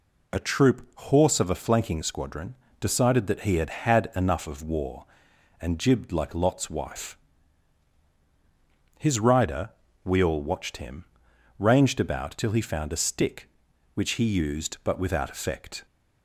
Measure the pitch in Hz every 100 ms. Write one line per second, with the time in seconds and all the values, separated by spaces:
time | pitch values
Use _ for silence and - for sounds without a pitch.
0 | _ _ _ 98 - - 139 - - -
1 | - 139 151 - 90 90 - 113 - 80
2 | - - 69 71 95 127 _ _ 104 -
3 | 123 127 98 98 101 85 78 - 117 117
4 | 95 92 92 85 - 71 78 80 65 64
5 | - _ _ _ _ _ 85 82 127 120
6 | - 85 71 85 90 - - 78 65 -
7 | - - _ _ _ _ _ _ _ _
8 | _ _ _ _ _ _ _ _ _ _
9 | 156 120 113 127 95 67 101 _ _ _
10 | 92 92 87 76 73 92 - - 76 73
11 | - _ _ _ _ - 101 135 135 -
12 | 101 67 71 - 113 113 - 80 76 80
13 | - - 165 - - _ _ _ _ -
14 | 95 - 113 95 76 76 78 - - 82
15 | 92 78 65 - - 69 - - - _
16 | _ _